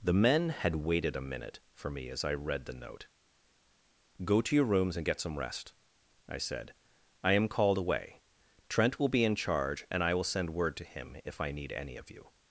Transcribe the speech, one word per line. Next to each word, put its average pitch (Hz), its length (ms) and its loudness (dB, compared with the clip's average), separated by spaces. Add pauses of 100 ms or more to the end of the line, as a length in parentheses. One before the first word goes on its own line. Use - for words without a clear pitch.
The 87 100 4
men 135 360 6
had 85 280 -2
waited 78 380 0
a 67 60 -2
minute 64 380 -8 (140)
for - 180 -6
me 65 180 -8
as 64 140 -6
I 73 100 0
read 71 320 -4
the 65 80 -8
note. 60 320 -12 (1200)
"Go 101 160 4
to 143 140 -2
your 143 100 6
rooms 95 320 2
and 82 80 -4
get 80 160 0
some 78 160 -4
rest," - 360 -6 (540)
I 71 120 -6
said. - 340 -6 (500)
"I 92 100 4
am 104 140 4
called 101 300 4
away. 87 440 -2 (460)
Trent 117 320 2
will 139 100 2
be 127 140 4
in 107 120 4
charge, 73 560 -2
and 90 120 0
I 85 120 2
will 90 80 0
send 90 260 -2
word 80 280 0
to - 60 -10
him 65 400 -10
if - 160 -10
I 73 120 -2
need 71 200 -6
any - 260 -8
of - 120 -16
you." - 220 -18 (180)